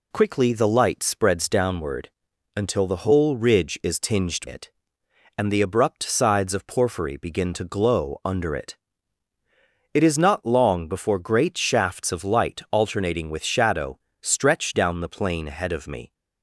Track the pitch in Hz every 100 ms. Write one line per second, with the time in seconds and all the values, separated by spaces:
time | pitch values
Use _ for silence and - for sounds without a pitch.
0 | _ - 220 - 123 110 107 113 107 -
1 | - - 104 87 - 101 92 90 76 65
2 | - _ _ _ _ - 101 104 92 92
3 | - 147 151 127 117 104 78 - 90 -
4 | - 104 87 - - 62 - _ _ _
5 | _ _ _ - 104 101 101 110 143 _
6 | - - 117 101 95 95 - - 123 -
7 | 76 69 87 85 87 87 90 98 110 110
8 | 71 - 95 95 85 69 - - _ _
9 | _ _ _ _ _ _ _ _ _ 147
10 | 160 143 180 208 113 123 120 90 80 92
11 | - 98 87 113 160 - - 120 92 -
12 | - 90 98 113 80 - - 107 110 107
13 | 90 82 78 78 - - 113 82 69 -
14 | _ _ - - 135 170 - - 90 87
15 | 85 - 101 85 76 76 90 80 71 64
16 | 60 _ _ _